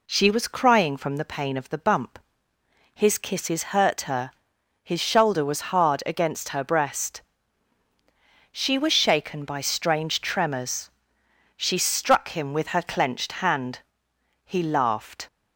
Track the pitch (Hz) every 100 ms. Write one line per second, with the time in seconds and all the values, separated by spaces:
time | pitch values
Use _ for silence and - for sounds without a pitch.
0 | - - 202 220 - - 254 226 160 139
1 | 143 139 156 - 139 131 - 147 - 190
2 | 117 - _ _ _ _ _ _ _ -
3 | 214 - - 190 - 165 - 202 196 -
4 | - 127 131 _ _ _ _ _ - 175
5 | - 226 220 175 143 151 - 185 165 139
6 | - 170 165 131 - 143 135 160 139 -
7 | - - _ _ _ _ _ _ _ _
8 | _ _ _ _ _ - - 269 311 -
9 | - 156 - 151 143 143 - - 170 156
10 | 160 - - 202 160 131 123 - - _
11 | _ _ _ _ _ _ - 185 - -
12 | - 262 - 170 139 151 - 180 - -
13 | 139 120 - - 185 147 127 127 _ _
14 | _ _ _ _ _ 185 160 147 123 107
15 | - - - _ _